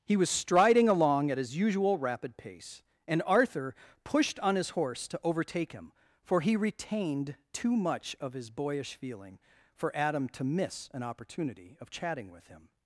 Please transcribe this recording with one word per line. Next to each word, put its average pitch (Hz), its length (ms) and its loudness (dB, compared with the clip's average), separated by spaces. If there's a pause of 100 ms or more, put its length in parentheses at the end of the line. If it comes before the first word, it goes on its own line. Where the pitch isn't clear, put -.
He 208 120 2
was 180 120 2
striding 226 600 6
along 147 420 4
at 127 60 0
his 127 180 -6
usual 196 420 2
rapid 123 400 -6
pace, - 460 -16 (240)
and 160 180 2
Arthur 185 500 2 (280)
pushed - 360 2
on 196 160 2
his 185 160 -2
horse 131 360 -4
to 170 160 -8
overtake 165 480 -2
him, 90 200 -14 (320)
for 180 180 2
he 214 140 2
retained 180 840 -4 (160)
too 240 220 0
much 170 440 -2
of 131 140 -6
his 123 160 -10
boyish 143 460 -6
feeling 98 440 -12 (360)
for - 200 -4
Adam 147 340 0
to - 140 -8
miss 156 500 -4
an 123 100 -8
opportunity 117 760 -8
of - 100 -18
chatting 147 400 -8
with 87 180 -20
him. 80 240 -20 (140)